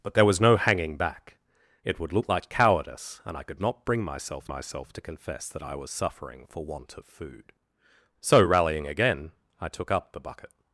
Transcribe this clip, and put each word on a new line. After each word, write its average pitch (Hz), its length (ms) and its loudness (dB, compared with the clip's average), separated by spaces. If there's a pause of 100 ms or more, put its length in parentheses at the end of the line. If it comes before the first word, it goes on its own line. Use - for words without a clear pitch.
But 101 100 -8
there 107 120 8
was 98 160 4
no 113 160 8
hanging 82 400 0
back; - 400 -6 (460)
it - 160 -4
would 80 140 -6
look 104 140 0
like 90 220 0
cowardice, - 760 2
and 82 120 -8
I - 60 -10
could - 160 -12
not 110 260 -4
bring 117 180 0
myself 69 460 -8
myself 69 480 -12
to - 80 -12
confess - 480 -12
that - 140 -12
I 73 120 -10
was 69 160 -12
suffering 71 580 -8
for 82 160 -10
want 73 320 -14
of - 80 -18
food; - 480 -18 (680)
so 127 220 6
rallying 82 440 2
again, 80 440 -4 (300)
I 82 80 -8
took - 220 -10
up 95 220 -4
the - 80 -14
bucket. - 300 -16 (240)